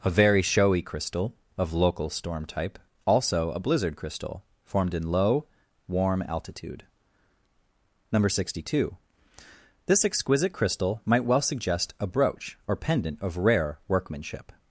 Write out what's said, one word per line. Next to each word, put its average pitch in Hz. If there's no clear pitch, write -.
A 95
very 101
showy 98
crystal, -
of 85
local 85
storm 80
type, 82
also 92
a 78
blizzard 104
crystal -
formed 92
in 82
low, 101
warm 92
altitude. -
Number 104
sixty -
two. 139
This 196
exquisite 165
crystal 101
might 120
well 123
suggest 92
a 101
brooch 117
or 104
pendant 92
of 90
rare 90
workmanship. -